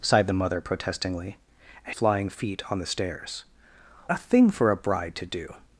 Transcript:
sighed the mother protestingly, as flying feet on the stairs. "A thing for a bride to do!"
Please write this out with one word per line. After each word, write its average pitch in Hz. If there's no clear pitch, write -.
sighed 107
the 98
mother 92
protestingly, 92
as -
flying 101
feet 98
on 98
the 85
stairs. -
"A 175
thing 247
for 113
a 101
bride 87
to 90
do!" 85